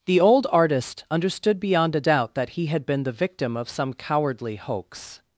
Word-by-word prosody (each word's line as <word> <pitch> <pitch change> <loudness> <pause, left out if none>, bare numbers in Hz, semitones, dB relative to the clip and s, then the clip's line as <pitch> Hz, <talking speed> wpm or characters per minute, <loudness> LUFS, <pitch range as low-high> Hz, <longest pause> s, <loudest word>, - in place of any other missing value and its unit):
The 185 0 +5
old 245 +9 +6
artist 155 -7 +2
understood 190 +5 0
beyond 165 -5 +2
a 155 - +1
doubt 145 -6 +2
that 130 -2 -3
he 170 -1 -4
had 155 -3 -3
been 140 -1 -1
the 130 - -3
victim 135 -4 -3
of 120 +1 -6
some 135 -3 -4
cowardly 135 -8 -3
hoax. 100 - -10
150 Hz, 190 wpm, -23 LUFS, 130-180 Hz, -, old